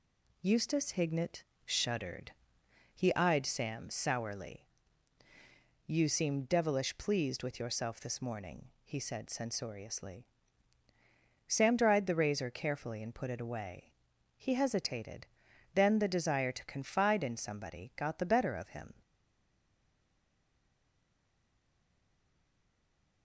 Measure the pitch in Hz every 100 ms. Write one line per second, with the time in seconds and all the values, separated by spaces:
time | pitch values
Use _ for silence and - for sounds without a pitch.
0 | _ _ _ _ 185 233 - 285 - -
1 | 165 165 170 - _ _ - - - 117
2 | 87 - - - _ _ _ _ _ -
3 | 180 - 175 151 135 - 113 113 - -
4 | 156 123 110 101 87 - _ _ _ _
5 | _ _ - - - - _ _ - 156
6 | 156 - 151 139 131 175 160 135 135 -
7 | - 202 139 - 123 - 120 - 120 113
8 | 123 - 127 107 92 64 - _ _ 147
9 | - 113 113 - 117 - 117 101 104 -
10 | 98 92 - _ _ _ _ _ _ _
11 | _ _ _ _ _ - 220 240 226 208
12 | 190 165 151 143 123 - 151 147 120 110
13 | 110 - 131 120 117 117 98 90 _ _
14 | _ _ _ _ - 254 277 196 - 120
15 | 110 - - _ _ - _ - 202 220
16 | 202 180 160 139 127 - - 139 135 -
17 | 202 214 135 113 - 104 92 80 120 -
18 | 147 - 180 233 196 95 92 - - -
19 | _ _ _ _ _ _ _ _ _ _
20 | _ _ _ _ _ _ _ _ _ _
21 | _ _ _ _ _ _ _ _ _ _
22 | _ _ _ _ _ _ _ _ _ _
23 | _ _